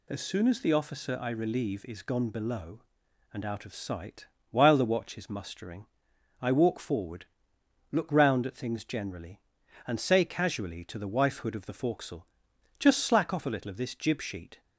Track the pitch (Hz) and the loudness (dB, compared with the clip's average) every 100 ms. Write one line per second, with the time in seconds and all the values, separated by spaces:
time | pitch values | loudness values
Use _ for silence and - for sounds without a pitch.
0 | _ 135 - 196 233 240 175 151 147 135 | _ -8 -4 2 2 2 2 2 0 -8
1 | - 127 123 113 113 123 110 98 - 104 | -6 -4 -4 -2 -2 0 -2 -4 -8 -12
2 | - 123 117 110 110 117 82 107 _ _ | -2 0 0 -2 -4 -4 -8 -16 _ _
3 | _ _ _ 101 104 104 101 - - 101 | _ _ _ -8 -6 -6 -8 -12 -8 -8
4 | 98 - - _ _ 117 147 147 117 113 | -8 -16 -20 _ _ 6 8 8 4 0
5 | - - - 101 - - 92 90 110 _ | -2 -14 -10 -10 -10 -12 -12 -12 -16 _
6 | _ _ _ _ 123 131 175 - - 131 | _ _ _ _ 0 4 4 2 -4 -2
7 | 87 87 - _ _ _ _ _ _ 156 | -2 -10 -14 _ _ _ _ _ _ -4
8 | - 147 143 127 123 - 120 113 - 120 | 2 6 8 6 0 -6 -6 -6 -4 -6
9 | 101 90 82 98 _ _ _ - - 123 | -4 -8 -12 -16 _ _ _ -14 -6 -4
10 | - 190 175 - 175 - 92 85 87 104 | 4 4 4 0 -2 -2 -6 -8 -10 -8
11 | 101 117 139 135 113 104 - - 123 107 | -2 2 2 0 -6 -6 -10 -6 -4 -4
12 | - 85 - _ _ _ _ _ 285 - | -10 -12 -16 _ _ _ _ _ 4 4
13 | - 220 165 175 139 104 104 95 123 - | 4 2 2 -4 -2 -4 -6 -6 -6 -2
14 | 156 151 - 90 - - _ | -2 -2 -4 -10 -14 -20 _